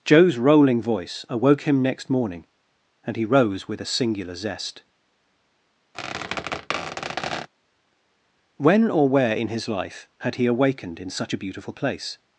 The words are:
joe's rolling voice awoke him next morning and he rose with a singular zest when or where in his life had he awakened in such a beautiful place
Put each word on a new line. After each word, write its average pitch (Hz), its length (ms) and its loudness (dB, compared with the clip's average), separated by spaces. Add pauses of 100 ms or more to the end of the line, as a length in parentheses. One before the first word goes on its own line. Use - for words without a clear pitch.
joe's 160 340 6
rolling 135 420 6
voice 107 480 -4
awoke 135 320 4
him 139 220 0
next - 260 -4
morning 107 360 -2 (600)
and 110 100 -6
he 110 100 -2
rose 107 420 2
with 107 140 -8
a 95 100 -10
singular 101 420 -2
zest 92 480 -10 (3750)
when 202 340 4
or 147 180 2
where 127 260 2
in 110 140 -2
his 110 180 -6
life 92 400 -6 (120)
had 123 160 -4
he 123 100 0
awakened 120 560 0
in 92 80 -10
such - 240 -8
a 101 60 -6
beautiful 98 360 -10
place - 460 -8 (180)